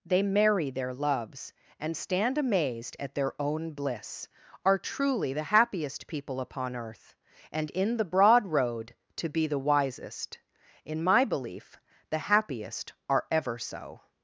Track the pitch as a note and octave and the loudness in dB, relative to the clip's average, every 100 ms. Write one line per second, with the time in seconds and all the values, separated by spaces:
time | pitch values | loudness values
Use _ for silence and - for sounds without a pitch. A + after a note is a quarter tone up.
0 | E3 F3+ G3+ G3 G#3+ G3+ C#3+ B2+ B2+ B2+ | 2 2 4 4 4 4 0 -2 -4 -2
1 | D3 C3+ A2 - - _ _ _ D#3+ D#3+ | 0 0 -2 -10 -16 _ _ _ -6 -4
2 | - F#3 A3+ C4+ C4 G3 C#3+ A#2 A#2+ - | -2 0 2 0 2 2 2 -2 -10 -8
3 | C#3+ - C3+ - C#3+ D#3 E3 C#3+ C#3+ A2+ | -6 -2 -2 0 -2 -2 -4 -4 -4 -4
4 | - - - _ - - F#3+ G3 - - | -8 -14 -16 _ -20 -2 2 2 0 -2
5 | C#4 B3 C#3+ C#3 D3+ G#3+ A#3+ F#3 D3 - | 0 0 0 -2 2 4 4 0 -4 -6
6 | - D3+ - C3 B2+ - B2+ B2 A2+ A2 | -8 -8 -4 -6 -4 -4 -4 -4 -8 -12
7 | - _ _ - - D#3 D#3 F#3 G3+ A#3 | -20 _ _ -20 -8 -6 -4 0 0 0
8 | F#3 F#3 G3+ A#3+ G3+ D3+ B2 A#2 A2+ - | 0 6 8 6 4 2 2 -2 -8 -16
9 | _ - E3 E3 D#3 C#3+ C3+ D3 C#3 - | _ -6 -2 0 0 0 4 4 2 -4
10 | G#2+ - - - _ _ _ _ - D#3 | -12 -10 -12 -14 _ _ _ _ -8 -2
11 | E3+ G#3+ B3+ D3+ A#2+ F2+ - - _ _ | 2 4 2 -2 -4 -10 -14 -20 _ _
12 | _ D#3 D#3+ G#3 G#3+ A#2+ G2+ - - - | _ -6 2 0 2 -6 -6 -10 -12 -16
13 | - C3+ - D#3+ C3+ A#2 - F2+ D2 D#2+ | 0 0 2 -2 -2 -6 -8 -10 -12 -16
14 | _ _ | _ _